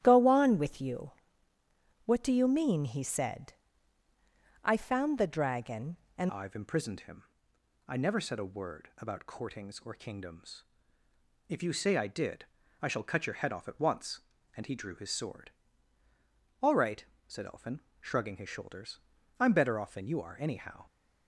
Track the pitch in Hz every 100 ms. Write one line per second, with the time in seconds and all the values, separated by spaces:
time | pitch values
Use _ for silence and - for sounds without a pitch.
0 | 247 247 254 269 277 196 147 - 135 120
1 | - _ _ _ _ _ _ _ _ _
2 | - 233 269 247 254 277 311 165 143 139
3 | 131 - 120 - - _ _ _ _ _
4 | _ _ _ _ _ _ - 220 - 254
5 | 294 269 190 156 139 123 113 110 139 175
6 | _ - 180 98 98 107 101 160 120 92
7 | - 82 _ _ _ _ _ _ - 127
8 | 151 214 - 113 98 98 92 76 - -
9 | 110 95 - - 117 - 101 - 117 107
10 | - 101 90 85 - - _ _ _ _
11 | _ _ _ _ _ 160 175 151 196 175
12 | 104 131 123 - - _ _ _ - 117
13 | - 160 - - 143 90 - - 156 -
14 | - - _ _ _ - 110 127 98 87
15 | 101 - 117 - - _ _ _ _ _
16 | _ _ _ _ _ _ 277 262 113 107
17 | - _ _ - 101 - - 143 _ _
18 | - 131 104 95 101 - 95 92 107 -
19 | _ _ _ _ 247 170 127 110 101 101
20 | 98 160 85 95 151 104 - - - _
21 | _ _